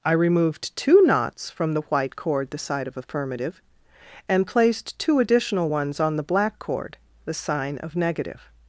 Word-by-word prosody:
I 160 - +2
removed 170 -1 +2
two 375 +7 +7
knots - - +2
from 160 -3 -3
the 155 - 0
white 140 -3 -2
cord 135 -5 -2
the 150 - -8
side 140 -3 -4
of 130 - -12
affirmative 135 +5 -6 0.7
and 190 0 +2
placed 230 -2 +1
two 310 -4 +2
additional 235 -8 +2
ones 145 0 -3
on 155 -1 +1
the 155 - -2
black 200 +7 0
cord - - -6 0.3
the 160 - -4
sign 145 -3 -3
of 160 +4 -11
negative. 170 - -3
160 Hz, 175 wpm, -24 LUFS, 145-190 Hz, 0.7 s, two